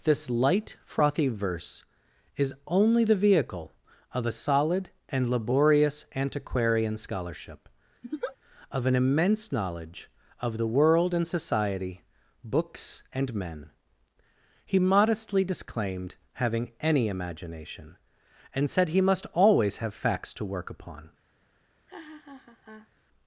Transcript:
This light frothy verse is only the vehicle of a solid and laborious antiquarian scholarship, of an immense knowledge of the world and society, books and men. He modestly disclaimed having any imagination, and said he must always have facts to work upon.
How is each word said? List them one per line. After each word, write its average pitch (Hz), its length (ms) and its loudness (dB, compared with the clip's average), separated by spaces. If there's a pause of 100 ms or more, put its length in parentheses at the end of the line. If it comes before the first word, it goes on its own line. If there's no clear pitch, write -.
This 143 280 2
light 135 520 2
frothy 151 440 2
verse 98 560 -4 (520)
is 139 200 -2 (100)
only 220 380 4
the 214 120 4
vehicle 180 580 2 (400)
of 123 120 -2
a 117 60 2
solid 156 580 0 (200)
and 127 200 0
laborious 139 880 2
antiquarian 117 800 0
scholarship, 87 720 -10 (1000)
of 123 140 -2
an 127 100 4
immense 151 560 2
knowledge 87 600 -4 (300)
of 113 180 -2
the 113 80 0
world 160 480 4
and 170 120 0
society, 98 760 -2 (400)
books - 680 -4
and 131 220 -2
men. 82 380 -6 (960)
He 190 120 2
modestly 196 640 2
disclaimed 98 720 -4 (180)
having 117 460 -2
any 151 280 2
imagination, 87 920 -8 (580)
and 139 140 0
said 180 200 2
he 175 120 2
must 190 320 2
always 165 460 4
have 110 160 -4
facts - 400 -2
to 110 100 -6
work 95 240 -6
upon. 82 400 -14 (2250)